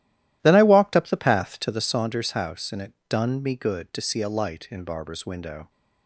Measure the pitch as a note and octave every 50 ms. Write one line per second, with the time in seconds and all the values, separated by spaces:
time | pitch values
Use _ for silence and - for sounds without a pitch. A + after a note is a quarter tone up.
0 | _ _ _ _ _ _ _ _ _ D#3 F3 G3+ A3 G#3+ G3+ G3 G3+ - - F3
1 | - - - - - C#3 A2+ F#2+ F#2+ - - - - - G#2+ A2 - - - B2
2 | A2 A2+ A2 A#2 A2 - - A2+ F#2 E2 E2+ - - - A2 G2 G2 G2+ _ _
3 | _ _ - A2 A2+ B2 C3 C3+ C#3 C3+ C3 B2 - A2+ G2 F2 E2 _ - -
4 | - - - A#2 G#2 G#2 G#2+ A2 G#2+ F2+ D#2+ D#2+ - - A2 F#2 F2+ F2 E2 D#2+
5 | D#2 D2+ D#2+ - - F#2+ F#2 F2 E2 D#2+ D2+ D#2 D#2 _ _ _ _ _ _ _
6 | _